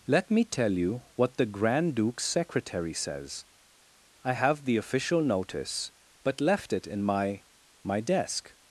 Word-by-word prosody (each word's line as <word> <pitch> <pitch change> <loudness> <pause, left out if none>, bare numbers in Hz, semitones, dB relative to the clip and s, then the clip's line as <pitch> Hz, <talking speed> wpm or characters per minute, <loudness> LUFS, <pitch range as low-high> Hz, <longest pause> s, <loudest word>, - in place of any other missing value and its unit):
"Let 160 - +4
me 225 +2 +6
tell 125 - 0
you 95 +6 -1
what 125 +1 +2
the 135 - +4
grand 115 +11 +2
duke's 115 0 0
secretary 105 - -1
says. 70 -1 -5 0.8
I 130 - +1
have 135 +3 +2
the 120 -3 +3
official 130 +9 +1
notice, 95 -11 -1 0.3
but 135 +1 -1
left 190 +7 +2
it - - -2
in 100 -1 -4
my 100 -1 0 0.4
my 100 +1 -1
desk. 110 - -1
125 Hz, 150 wpm, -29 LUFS, 100-145 Hz, 0.8 s, me